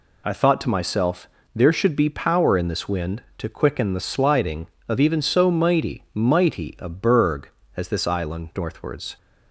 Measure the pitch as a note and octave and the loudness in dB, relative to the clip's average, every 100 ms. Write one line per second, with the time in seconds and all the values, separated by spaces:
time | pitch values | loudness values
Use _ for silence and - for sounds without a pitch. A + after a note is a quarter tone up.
0 | _ _ - - C3+ C3+ B2 F#2+ F2 G#2 | _ _ -8 2 2 2 0 -2 0 0
1 | F2+ F2 - _ _ G#2+ C3+ E3 F#3+ D3 | 0 -2 -16 _ _ 4 4 4 0 2
2 | D3+ - - F3+ D3+ F#2+ F2 E2 - G2 | 0 0 -2 2 2 2 0 -4 -4 -4
3 | F2 G#2+ - - A2 - D3 C#3+ G#2 F#2 | -2 -6 -10 -10 -10 0 0 2 -2 -2
4 | - - C3+ D3 F2 D#2 E2 _ - A2+ | -6 -2 2 2 -2 -6 -10 _ -6 0
5 | D3+ D#3+ C#3+ F3+ F#3 E3+ E3 F3 C#3+ - | 2 0 0 2 2 2 2 0 -2 -8
6 | _ G#2+ A#2 D#3+ F3+ - D#2 - F2 F2+ | _ 0 2 4 2 0 -10 -8 -10 -2
7 | A#2 A#2+ F#2 C#2+ - _ _ - F2+ G2+ | 2 4 4 -2 -10 _ _ -10 -4 -4
8 | - F2 D#2+ D#2+ D#2+ - E2 - - D2+ | -2 -2 -4 -6 -8 -6 -6 -8 -12 -10
9 | - - _ _ _ | -14 -16 _ _ _